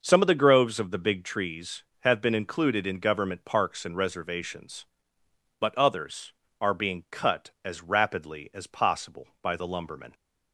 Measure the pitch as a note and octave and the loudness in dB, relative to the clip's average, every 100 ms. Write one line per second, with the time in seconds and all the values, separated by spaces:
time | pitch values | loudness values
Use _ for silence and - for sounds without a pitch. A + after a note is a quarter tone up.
0 | - F3+ F#3+ D#3 C#3 C3 A#2+ A2 G2 F#2 | 6 6 6 6 8 8 6 -2 -4 -2
1 | F#2+ G2 F2+ A2 F2+ E2 F2 - _ _ | -2 -2 -6 -6 -6 -8 -12 -14 _ _
2 | B2+ A#2 A#2 A2 G#2 - D3+ G#2+ F#2+ F#2+ | 2 2 2 0 -2 0 0 0 -4 -2
3 | G#2+ G#2 F#2+ F2+ - A2 F#2 - F2+ E2+ | 0 0 -2 -4 -2 0 0 -4 -8 -2
4 | F#2+ F2 D#2+ F2 F2+ - - - - _ | -2 -4 -8 -8 -8 -14 -16 -18 -20 _
5 | _ _ _ _ _ _ G#2+ B2 C#3 F2 | _ _ _ _ _ _ -6 0 0 0
6 | C#2+ - - _ _ _ G2+ F#2 G2+ F2+ | -10 -14 -18 _ _ _ -2 0 -2 -4
7 | - - C3+ E2 - _ F#2+ E2+ E2+ G#2 | -12 -2 0 0 -8 _ -12 -12 0 2
8 | G#2+ F2+ D2+ D2+ C#2 G2+ - - G#2+ D#2+ | 2 -2 -8 -14 -14 -16 -16 0 0 0
9 | - - - _ F#2 F2 F2 F2+ D#2+ D2 | -8 -18 -20 _ -6 -4 -6 -6 -8 -14
10 | B1 _ _ _ _ | -16 _ _ _ _